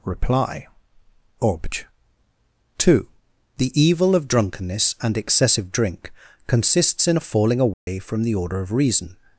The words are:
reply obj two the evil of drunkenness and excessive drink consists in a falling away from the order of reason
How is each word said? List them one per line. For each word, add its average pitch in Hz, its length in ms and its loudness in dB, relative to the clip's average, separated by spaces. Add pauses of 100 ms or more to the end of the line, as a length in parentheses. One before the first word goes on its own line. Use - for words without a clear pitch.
reply 127 600 -2 (760)
obj - 440 -2 (920)
two 156 320 4 (480)
the 131 240 0
evil 175 340 4
of 147 140 -2
drunkenness 98 720 -2
and 110 160 -2
excessive - 560 0
drink - 400 -4 (340)
consists - 580 0
in 170 120 2
a 156 40 0
falling 113 380 0
away 95 400 -2
from 110 240 -4
the 117 100 0
order 92 280 -2
of 92 100 -6
reason 123 460 0 (220)